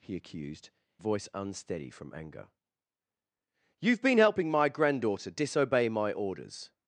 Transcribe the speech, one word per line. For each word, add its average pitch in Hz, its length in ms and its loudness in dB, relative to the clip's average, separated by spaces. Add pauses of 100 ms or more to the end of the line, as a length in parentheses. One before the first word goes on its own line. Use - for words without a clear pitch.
he 98 140 -8
accused, 78 540 -12 (280)
voice 107 380 -4
unsteady 95 560 -8
from 71 240 -18
anger. 71 360 -14 (1300)
"You've 220 220 2
been 254 160 6
helping 202 320 4
my 147 180 4
granddaughter 127 640 0
disobey 127 580 0
my 107 240 0
orders!" - 600 -8 (160)